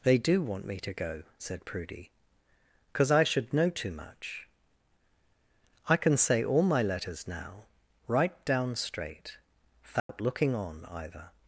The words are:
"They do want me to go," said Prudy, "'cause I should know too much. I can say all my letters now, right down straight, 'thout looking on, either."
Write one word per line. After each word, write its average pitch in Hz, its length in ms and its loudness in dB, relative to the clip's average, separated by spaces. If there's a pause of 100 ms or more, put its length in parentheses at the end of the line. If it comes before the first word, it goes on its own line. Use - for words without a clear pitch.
"They 131 140 6
do 170 240 4
want 101 240 -4
me 95 140 -6
to 98 140 -6
go," 80 300 -6 (140)
said - 280 -8
Prudy, 85 460 -10 (840)
"'cause 139 180 2
I 151 120 8
should 127 300 0
know 165 160 2
too 113 220 -6
much. - 560 -14 (1400)
I 165 100 6
can 151 200 4
say 117 260 4
all 135 180 4
my 170 200 2
letters 92 460 -2
now, 87 380 -10 (420)
right 151 260 2 (120)
down 127 300 0
straight, - 600 -10 (460)
'thout - 380 -4
looking 127 360 0
on, 85 300 -6
either." 80 460 -10 (160)